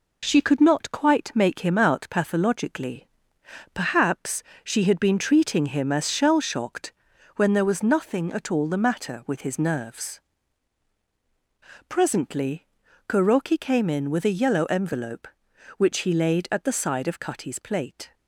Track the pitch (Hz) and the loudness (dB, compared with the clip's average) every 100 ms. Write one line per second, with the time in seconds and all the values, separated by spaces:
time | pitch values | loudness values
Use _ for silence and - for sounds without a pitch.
0 | _ _ - 285 - 269 302 311 - - | _ _ 2 2 4 4 6 4 -2 0
1 | 294 294 - 220 190 - 180 190 208 139 | 2 2 0 2 2 2 -2 2 2 2
2 | - 175 - 165 208 240 - - 127 123 | -2 -4 -2 0 0 -2 -8 -8 -10 -10
3 | _ _ _ _ - - - - 180 349 | _ _ _ _ -20 -20 -12 -6 0 2
4 | 190 - - - _ - - 226 190 190 | 2 0 -6 -10 _ -20 -4 0 2 4
5 | 202 190 - 302 320 185 143 143 135 143 | 2 0 4 4 4 0 0 -2 0 -2
6 | - - 285 320 - 127 120 - - _ | -2 2 4 4 0 -6 -6 -10 -16 _
7 | _ _ _ - 202 202 196 190 214 311 | _ _ _ 0 2 4 2 0 2 0
8 | - 190 170 - - 165 151 190 240 240 | 0 -4 -4 -6 -2 -2 0 0 0 -2
9 | - 120 117 139 135 131 160 156 113 - | -10 -10 -8 -6 -6 -2 -2 -2 -6 -12
10 | - - _ _ _ _ _ _ _ _ | -12 -12 _ _ _ _ _ _ _ _
11 | _ _ _ _ _ _ - - _ - | _ _ _ _ _ _ -20 -20 _ 0
12 | 370 170 139 143 135 151 _ _ _ _ | 2 2 -2 -4 -4 -6 _ _ _ _
13 | - 208 190 262 - 320 - 254 196 147 | -2 2 4 2 2 -2 0 0 0 -2
14 | 139 160 214 185 269 180 - 185 196 127 | -2 0 -2 0 0 0 0 -2 -2 -6
15 | 117 117 - _ _ _ - - 196 - | -8 -12 -16 _ _ _ -20 0 0 0
16 | 185 165 165 170 180 202 - - 165 131 | -2 0 2 0 -2 -4 -4 -4 -4 -2
17 | 131 - - 131 143 - - 196 131 _ | -4 -6 -12 -10 -12 -12 -6 -6 -6 _
18 | - _ | -20 _